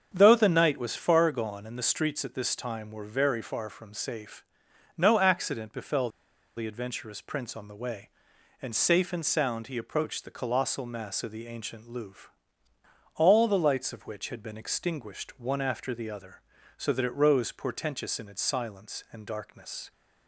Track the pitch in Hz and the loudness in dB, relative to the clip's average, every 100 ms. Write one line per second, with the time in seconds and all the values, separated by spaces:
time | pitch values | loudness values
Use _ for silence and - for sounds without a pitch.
0 | _ 175 202 233 208 165 165 131 120 - | _ 8 10 10 8 6 4 2 -4 -2
1 | - 165 165 127 110 101 107 120 - - | 4 6 6 2 -4 -4 -8 -4 -4 0
2 | 156 147 131 - 120 - 123 113 107 107 | -2 -2 -6 -4 -4 -4 -6 -6 -8 -10
3 | 104 117 143 117 110 127 107 - 104 104 | -6 0 2 0 -4 -6 -6 -12 -14 -8
4 | - 117 104 - _ _ _ _ _ - | -6 -6 -10 -18 _ _ _ _ _ 2
5 | 180 220 190 180 - 123 110 127 - 143 | 2 6 4 2 -2 -4 -4 -10 -2 0
6 | 123 - _ _ _ - 110 107 123 - | 0 -6 _ _ _ -6 -6 -4 -6 -6
7 | 113 104 - 143 120 113 104 104 123 104 | -10 -14 -6 -6 -6 -10 -12 -8 -8 -8
8 | 104 _ _ _ _ _ 127 110 - 175 | -12 _ _ _ _ _ -6 -2 2 2
9 | 180 175 156 - 135 113 113 127 113 156 | 2 -4 -2 0 0 -2 -4 -6 -2 -4
10 | 156 - - - 120 123 135 - 123 120 | -4 -8 -12 -8 -2 0 0 -4 -6 -8
11 | 104 - 117 110 117 117 110 110 117 120 | -6 -6 -6 -8 -10 -10 -10 -12 -10 -10
12 | 101 95 - _ _ _ _ _ _ _ | -10 -14 -20 _ _ _ _ _ _ _
13 | _ - 165 220 226 196 156 135 - 107 | _ 4 8 8 6 4 4 2 -2 -10
14 | - 101 - 113 107 107 - - 175 160 | -10 -10 -8 -8 -8 -10 -6 -4 -2 -4
15 | 107 - - - 120 139 135 123 - 120 | -8 -12 -14 -8 -2 0 0 -2 -4 -4
16 | 110 104 95 - _ _ - _ - 123 | -6 -6 -12 -20 _ _ -20 _ 0 2
17 | 123 131 151 139 117 - 131 - 156 143 | 0 4 6 6 2 -4 -6 -4 -6 -6
18 | 110 - 104 101 - 131 117 98 107 - | -6 -6 -8 -6 -2 -2 -4 -8 -14 -14
19 | - 113 104 107 101 - - - - _ | -14 -14 -8 -8 -8 -18 -14 -14 -14 _
20 | _ _ | _ _